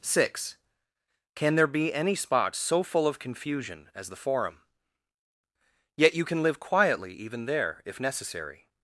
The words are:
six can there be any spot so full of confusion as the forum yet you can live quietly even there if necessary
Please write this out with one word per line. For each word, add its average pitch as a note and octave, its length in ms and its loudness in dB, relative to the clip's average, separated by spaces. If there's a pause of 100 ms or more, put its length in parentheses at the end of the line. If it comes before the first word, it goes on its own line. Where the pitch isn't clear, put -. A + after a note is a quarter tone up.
six - 560 0 (760)
can D3+ 180 2
there D#3+ 140 6
be D3+ 260 0
any F3 220 0
spot A2+ 400 0
so - 260 0
full E3 260 0
of D3 120 0
confusion A#2 760 -8
as G2 140 -12
the F#2 80 -10
forum A2 460 -4 (1300)
yet D#3 200 6
you E3 100 0
can D#3+ 180 0
live D#3+ 160 2
quietly B2+ 540 2
even A2 320 -10
there A#2 400 -4
if G2+ 160 -10
necessary F2+ 680 -8 (140)